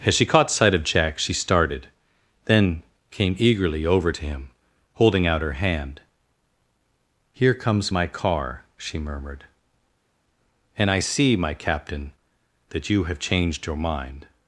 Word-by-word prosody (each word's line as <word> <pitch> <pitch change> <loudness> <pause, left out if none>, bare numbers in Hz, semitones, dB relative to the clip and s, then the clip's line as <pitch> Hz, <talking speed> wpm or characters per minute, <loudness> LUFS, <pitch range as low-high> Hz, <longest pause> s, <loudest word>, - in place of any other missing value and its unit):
As - - +3
she - - +5
caught - - +5
sight 105 -3 +5
of 90 -4 +1
Jack 80 0 +1
she - - -1
started, - - +1 0.6
then 95 -7 +3 0.3
came 95 -2 -1
eagerly 95 -10 +2
over 85 0 +2
to 80 -1 -5
him, 70 -2 -9 0.4
holding 100 -6 +4
out 80 -1 +1
her 75 -3 -5
hand. 75 -8 -3 1.3
"Here 130 0 +3
comes 105 -5 -1
my 90 -2 0
car," 75 -12 -4
she - - -8
murmured. 70 -2 -11 1.3
"And 100 -2 +2
I 95 -1 +2
see, 130 +5 +3
my 90 - -3
Captain, 75 0 -6 0.6
that - - -7
you 100 -2 +2
have 85 +1 -7
changed 85 -5 -1
your 80 -3 -6
mind. 70 -4 -7
85 Hz, 145 wpm, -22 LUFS, 75-100 Hz, 1.3 s, she